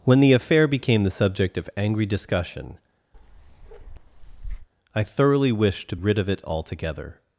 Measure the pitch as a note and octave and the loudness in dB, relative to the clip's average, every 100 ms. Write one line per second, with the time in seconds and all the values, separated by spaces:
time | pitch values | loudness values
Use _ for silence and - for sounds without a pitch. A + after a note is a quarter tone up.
0 | - C3 C#3 B2+ - D#3 D#3 C#3 - A2 | 4 6 6 4 4 2 2 0 0 2
1 | G2 - G2+ F#2+ F#2+ - - - G#2 G#2+ | 2 0 -2 0 -2 -2 -8 -6 -2 -2
2 | G#2 G2+ - F#2 F2 C2+ C2 - _ _ | -2 -4 -2 -4 -4 -10 -14 -16 _ _
3 | _ - - - - - - - - - | _ -20 -20 -20 -20 -20 -20 -20 -18 -20
4 | - - - - - - - _ _ G#2+ | -20 -20 -20 -12 -8 -8 -10 _ _ -6
5 | G#2+ - C#3+ C#3 C3+ G#2+ G#2 - - E2+ | -4 2 2 4 2 2 0 0 -10 -4
6 | G2+ G#2 F#2+ F#2+ - D#2+ - F2 E2 D2+ | 0 0 -2 -4 -6 -8 -6 -8 -8 -8
7 | C#2 - _ | -14 -18 _